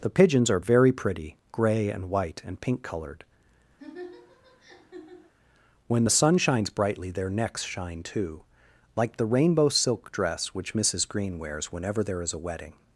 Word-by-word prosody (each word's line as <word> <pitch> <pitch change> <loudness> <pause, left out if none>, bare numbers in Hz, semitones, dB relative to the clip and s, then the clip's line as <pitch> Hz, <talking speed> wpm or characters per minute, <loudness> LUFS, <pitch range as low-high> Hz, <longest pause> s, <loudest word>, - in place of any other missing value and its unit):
The - - -2
pigeons 140 -11 +6
are 90 - +3
very 125 +7 +6
pretty, 85 -11 -6
grey 110 -2 +1
and 95 -3 -8
white 95 -5 -3
and 90 - -11
pink 125 -1 -3
coloured. 85 -11 -11 2.6
When 115 0 +2
the 115 - +3
sun 155 - +6
shines 135 - +1
brightly 100 -3 -3
their 95 +1 -5
necks 110 +3 -3
shine 85 -3 -8
too, 85 -4 -6 0.5
like 115 +1 -1
the 115 - -1
rainbow 150 +6 +4
silk 125 -6 +1
dress - - -2
which - - -9
Missus 105 -5 +2
Green 100 -4 -6
wears 75 -2 -7
whenever 100 +5 -3
there 95 -3 -5
is 85 - -2
a - - -9
wedding. - - -10
105 Hz, 155 wpm, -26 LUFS, 90-120 Hz, 2.6 s, pigeons